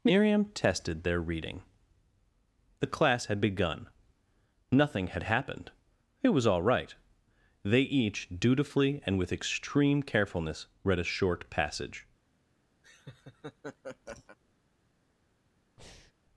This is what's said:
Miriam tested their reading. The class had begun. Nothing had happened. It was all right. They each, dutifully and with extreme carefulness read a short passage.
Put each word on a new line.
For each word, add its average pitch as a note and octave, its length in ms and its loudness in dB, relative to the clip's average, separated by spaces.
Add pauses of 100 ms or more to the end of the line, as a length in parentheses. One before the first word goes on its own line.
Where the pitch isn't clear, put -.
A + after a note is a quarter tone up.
Miriam G#3 420 4
tested F2+ 580 -2
their F2 180 0
reading. E2 400 -6 (1160)
The C3+ 80 -2
class B2 400 0
had G2+ 120 -2
begun. G2 480 -2 (840)
Nothing B2+ 360 2
had F2+ 160 -6
happened. A2+ 460 -4 (540)
It C4+ 60 4
was C3+ 180 4
all F2+ 160 4
right. A2 320 0 (680)
They A2+ 180 4
each, B2+ 460 0 (120)
dutifully C#3 680 2
and F#2+ 140 2
with F2+ 140 -2
extreme C#3+ 680 0
carefulness F2+ 640 -2 (180)
read F#2+ 140 2
a F2 60 -2
short - 480 -2
passage. - 560 -6 (4000)